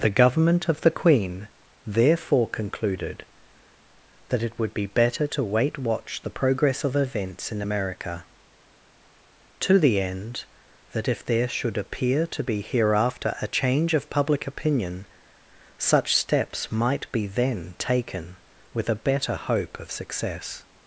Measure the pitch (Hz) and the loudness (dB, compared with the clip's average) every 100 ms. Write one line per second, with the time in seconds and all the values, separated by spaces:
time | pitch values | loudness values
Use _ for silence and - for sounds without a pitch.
0 | 110 98 123 143 165 175 - 151 165 - | 2 6 6 6 4 4 2 2 2 4
1 | 175 135 92 92 104 - - _ - 104 | 4 4 2 -6 -12 -18 -20 _ -2 2
2 | 127 165 - 135 113 - 104 - 104 92 | 4 2 2 2 2 -2 -6 -2 -2 -2
3 | 82 - - - - - - _ _ - | -6 -8 -16 -20 -20 -20 -20 _ _ -20
4 | _ _ - 113 117 - 107 - 101 - | _ _ -4 -2 -2 -2 -4 -2 -2 2
5 | 120 - 147 - 107 107 139 - 123 110 | 2 2 -2 -2 0 2 0 -2 -2 -2
6 | - - 101 - 131 135 143 127 139 139 | -4 -10 -8 -2 0 4 2 2 -2 0
7 | 131 113 95 92 - 104 104 104 95 90 | 0 -2 -6 -8 -6 -4 -2 -2 -2 -6
8 | - 87 - - _ _ _ _ _ _ | -8 -8 -12 -20 _ _ _ _ _ _
9 | - _ _ _ _ _ - 190 147 101 | -20 _ _ _ _ _ 2 4 6 2
10 | 95 92 110 120 - - - - _ 113 | 0 -4 -8 -10 -14 -20 -20 -20 _ -4
11 | 120 117 - 117 123 - 117 104 - - | -2 -4 0 0 0 -2 -4 -4 -6 -4
12 | 123 139 170 - 127 104 98 123 107 104 | 0 0 -2 -4 -2 -4 0 2 4 4
13 | 120 - 110 - - - 127 135 165 156 | 2 0 -6 -4 -4 0 2 2 2 0
14 | - 147 139 143 - - 156 139 90 90 | 0 -2 2 0 -2 -4 0 0 0 -6
15 | 98 - _ _ - - - - - 143 | -10 -20 _ _ -20 -20 -20 -6 2 2
16 | - - - 143 - - - 113 120 135 | 2 -2 2 0 0 -6 -4 0 0 0
17 | - 113 104 101 127 107 85 87 - 127 | -2 -4 -2 0 0 -2 -8 -8 -2 -2
18 | - 90 82 92 - - - 117 110 107 | -2 -8 -10 -16 -20 -20 -6 -4 -2 0
19 | - 135 - 95 - 113 - - - - | 0 0 -2 -4 0 -2 -2 -10 -12 -10
20 | - - 104 87 - - - _ | -8 -6 -6 -6 -10 -14 -18 _